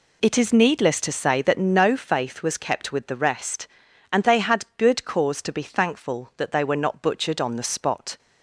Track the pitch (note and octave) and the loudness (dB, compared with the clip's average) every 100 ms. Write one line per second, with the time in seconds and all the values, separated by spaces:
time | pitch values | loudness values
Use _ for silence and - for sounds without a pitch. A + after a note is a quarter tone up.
0 | _ _ A3 - A#3 A3+ A#3 D4 F#3+ - | _ _ 2 2 4 6 4 4 2 0
1 | - - D3 C3 - - F#3 F#3 G3 C4 | -6 -2 0 2 2 2 2 4 4 0
2 | - D3 B2+ - D#3+ - - - - C#3+ | -2 -2 -2 -6 -6 -6 -6 -6 -4 -8
3 | - B2+ D3 B2 - - - _ _ _ | -6 -2 -2 -2 -8 -10 -14 _ _ _
4 | _ F#3+ A#3 A#3 G3 A3+ - - A3+ B3 | _ 0 4 2 2 -2 -2 0 2 2
5 | - F3+ C#3+ C#3+ - D3+ C#3+ - F3+ C#3+ | -2 -2 0 -2 -6 -8 -6 -2 -2 -4
6 | - B2 B2 - D3 D3+ C#3+ D3 D3+ - | -8 -8 -10 -8 -2 0 0 0 -2 -2
7 | D#3+ - - D#3 B2+ A#2 - - C#3+ - | -4 -2 -4 -4 -4 -4 -6 -4 -4 -4
8 | - - _ _ | -8 -16 _ _